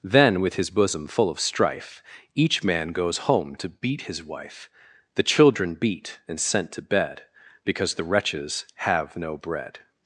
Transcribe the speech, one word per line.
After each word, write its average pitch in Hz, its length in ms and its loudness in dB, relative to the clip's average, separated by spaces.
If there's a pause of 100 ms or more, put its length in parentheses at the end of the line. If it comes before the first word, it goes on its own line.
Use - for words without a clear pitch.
Then 104 380 6
with 92 140 0
his 92 140 -2
bosom 92 380 0
full 104 220 2
of 76 100 -6
strife, - 600 -2 (320)
Each 156 300 2
man 85 260 0
goes 87 300 -2 (100)
home 78 280 0
to 92 120 -8
beat 131 320 -6
his 82 220 -10
wife, - 460 -14 (460)
The - 80 0
children 104 520 6
beat - 520 -4
and 82 120 -8
sent 92 340 -2
to - 80 -10
bed, 78 420 -2 (400)
Because - 320 -2
the 87 80 -6
wretches 82 640 -2 (100)
have 82 400 -2
no 80 220 -6
bread. 76 420 -8 (260)